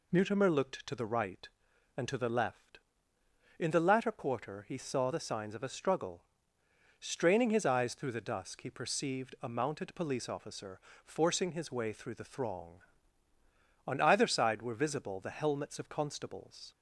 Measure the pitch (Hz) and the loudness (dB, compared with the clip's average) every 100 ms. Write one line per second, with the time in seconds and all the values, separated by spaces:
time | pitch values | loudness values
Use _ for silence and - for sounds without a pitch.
0 | _ 175 196 202 196 147 131 - - 123 | _ 4 4 6 6 6 2 -6 -10 -6
1 | 110 117 101 95 - _ _ _ _ - | 0 0 0 -4 -18 _ _ _ _ -6
2 | 101 127 120 120 104 - _ - _ _ | -4 0 0 2 0 -4 _ -20 _ _
3 | _ _ _ _ _ - 170 165 170 214 | _ _ _ _ _ -4 2 4 6 4
4 | 233 - 147 117 - 101 - 131 - 143 | 4 -4 -2 -2 -6 -12 -10 -10 -2 0
5 | 131 156 - 113 107 110 131 - - 180 | 0 -2 -4 -4 -4 -8 -8 -2 0 0
6 | 95 85 _ _ _ _ _ _ _ _ | -2 -10 _ _ _ _ _ _ _ _
7 | - - 170 214 247 214 151 127 123 - | -10 2 4 6 6 4 4 2 0 -2
8 | 143 113 101 104 - - 127 - 123 - | -4 -4 -4 -6 -6 -12 -12 -10 -6 -4
9 | 143 131 127 - 135 120 131 156 180 - | -4 -4 -8 -10 -6 -2 -2 -4 -10 -6
10 | 160 127 - 95 107 - 101 95 - - | -2 -2 -4 -8 -10 -12 -12 -14 -20 -20
11 | - - 165 - 180 156 156 123 110 104 | -10 2 2 2 -2 -4 -6 -4 -4 -4
12 | - 107 110 - 117 90 85 85 - _ | -10 -10 -10 -4 -4 -4 -10 -18 -20 _
13 | _ _ _ _ _ _ _ _ - 135 | _ _ _ _ _ _ _ _ -6 2
14 | 151 202 226 - 117 107 120 110 151 143 | 6 6 6 4 2 2 -4 -2 -2 -2
15 | 101 95 107 - 151 143 143 - - - | -4 -6 -6 -2 0 0 -6 -8 -8 -4
16 | 147 - 120 95 - - - _ | -4 -4 -10 -10 -14 -18 -20 _